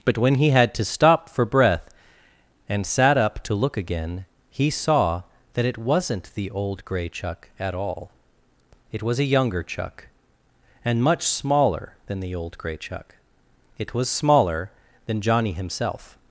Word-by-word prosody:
But 125 -2 +2
when 130 +4 +4
he 150 +3 +5
had 125 -4 +6
to 110 - -1
stop 165 - +5
for 120 - +1
breath 125 +1 +3 0.7
and 100 -1 -2
sat 135 +5 +5
up 105 -5 0
to - - -3
look 130 +5 -1
again, 85 -1 -5 0.2
he 140 +2 0
saw 135 - +1 0.3
that 120 - 0
it 125 -2 -2
wasn't 115 - -1
the 100 -3 -5
old 100 -1 -5
gray 90 -3 -4
Chuck - - -9
at 95 -1 -4
all. 100 +2 -6 0.8
It 110 -1 -7
was 120 +3 -1
a 140 - +3
younger 130 -10 +1
Chuck - - -9 0.8
and 120 0 +1
much 165 +1 +3
smaller 140 -5 +1
than 100 -1 -6
the 90 -1 -7
old 85 -2 -8
gray 80 -1 -7
Chuck. - - -11 0.6
It - - -7
was 125 +1 -1
smaller 115 - +3 0.3
than 110 -2 -3
Johnny 115 0 +2
himself. 90 -1 -6
115 Hz, 160 wpm, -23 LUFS, 95-135 Hz, 0.8 s, had